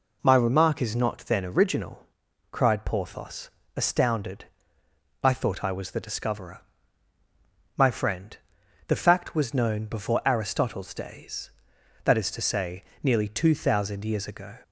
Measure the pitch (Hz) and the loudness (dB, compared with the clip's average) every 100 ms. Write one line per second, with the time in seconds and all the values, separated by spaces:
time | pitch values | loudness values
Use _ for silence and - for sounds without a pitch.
0 | _ _ 135 131 117 139 160 151 120 113 | _ _ 4 6 6 4 4 2 -2 0
1 | 123 - - 104 92 110 190 127 90 98 | 0 -2 -2 0 2 2 2 2 -4 -12
2 | _ _ _ _ _ - 123 107 - 107 | _ _ _ _ _ 2 2 2 0 -2
3 | 90 - - - - _ _ - - - | -2 -8 -12 -14 -16 _ _ -6 -2 0
4 | 123 113 98 98 - _ _ _ _ _ | 2 0 -6 -12 -16 _ _ _ _ _
5 | _ _ 131 131 110 90 98 95 95 110 | _ _ 0 2 -2 -2 -4 -4 -6 -8
6 | - - 113 107 90 - _ _ _ _ | -8 -6 -4 -4 -8 -16 _ _ _ _
7 | _ _ _ _ _ _ _ - 131 - | _ _ _ _ _ _ _ 2 2 2
8 | 117 92 101 - _ _ _ _ - 151 | -4 -4 -10 -20 _ _ _ _ -2 2
9 | - 175 - 160 135 131 117 107 107 110 | 4 4 2 -2 0 0 0 0 -4 -6
10 | - 117 139 120 104 - 123 - 92 - | 0 0 2 0 -2 -2 -2 -2 -10 -10
11 | - - - - - _ _ _ _ _ | -10 -12 -14 -14 -14 _ _ _ _ _
12 | - 113 101 - - 107 90 90 - - | 2 2 2 -6 -2 -2 -4 -8 -16 -4
13 | 139 117 104 - 160 151 143 104 101 101 | 2 2 0 2 2 2 2 0 0 -4
14 | 107 107 104 98 95 - - | -4 -4 -6 -10 -14 -16 -20